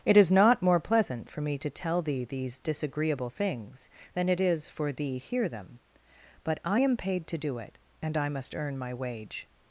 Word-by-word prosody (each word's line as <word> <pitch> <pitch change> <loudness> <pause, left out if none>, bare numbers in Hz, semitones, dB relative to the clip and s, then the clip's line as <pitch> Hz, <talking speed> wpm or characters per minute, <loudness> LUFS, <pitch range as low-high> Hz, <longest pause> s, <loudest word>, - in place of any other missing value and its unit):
It 210 - +7
is 195 -4 +10
not 205 +6 +8
more 180 -1 +5
pleasant 185 - +1
for 150 - -7
me 150 -1 -2
to 150 - -2
tell 170 +3 -1
thee 140 -6 -2
these 130 0 -4
disagreeable 150 -3 -1
things 130 - -4 0.2
than 180 0 0
it 180 0 +2
is 170 -5 +2
for 150 -1 -3
thee 135 -2 -4
hear 235 - -1
them, 115 - -12 0.6
but 160 -1 -1
I 205 +4 +2
am 265 -1 +4
paid 185 -5 -3
to 165 - -3
do 145 -5 -4
it 115 - -13 0.2
and 155 0 -2
I 145 -1 +1
must 135 -3 -3
earn 145 -2 -4
my 125 -1 -6
wage. 120 -4 -7
150 Hz, 205 wpm, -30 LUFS, 130-180 Hz, 0.6 s, is